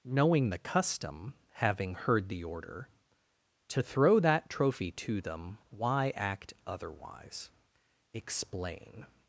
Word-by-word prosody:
"Knowing 140 Hz, 0 st, +4 dB
the 90 Hz, -, -4 dB
custom 85 Hz, -, -2 dB, 0.2 s
having 95 Hz, -4 st, 0 dB
heard 110 Hz, +1 st, +1 dB
the 90 Hz, -2 st, -7 dB
order 80 Hz, 0 st, -10 dB, 0.8 s
to -, -, 0 dB
throw 175 Hz, +12 st, +6 dB
that 160 Hz, -4 st, +4 dB
trophy 130 Hz, -, 0 dB
to 105 Hz, +3 st, -4 dB
them 85 Hz, +5 st, -9 dB
why 135 Hz, +4 st, 0 dB
act 100 Hz, -1 st, -4 dB
otherwise? -, -, -11 dB, 0.6 s
Explain!" 90 Hz, -2 st, -7 dB
105 Hz, 110 wpm, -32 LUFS, 90-135 Hz, 0.8 s, throw